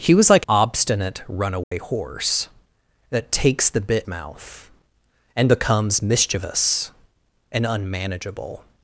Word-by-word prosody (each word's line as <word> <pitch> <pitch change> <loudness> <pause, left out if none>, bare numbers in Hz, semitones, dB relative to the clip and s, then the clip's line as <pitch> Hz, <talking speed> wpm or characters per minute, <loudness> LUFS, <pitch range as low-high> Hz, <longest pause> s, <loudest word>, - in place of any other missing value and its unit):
He 170 - +5
was 215 +1 +7
like 195 -3 +7
obstinate 105 -3 +1
runaway 90 -2 -5
horse, - - -3 0.6
that - - -4
takes 135 -2 +3
the 115 - -3
bit 110 0 -3
mouth, 85 -3 -14 0.6
and 120 +2 +2
becomes 105 -4 +2
mischievous 115 +3 +1 0.6
and 115 0 -2
unmanageable. 95 -4 -7
105 Hz, 110 wpm, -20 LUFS, 95-115 Hz, 0.6 s, was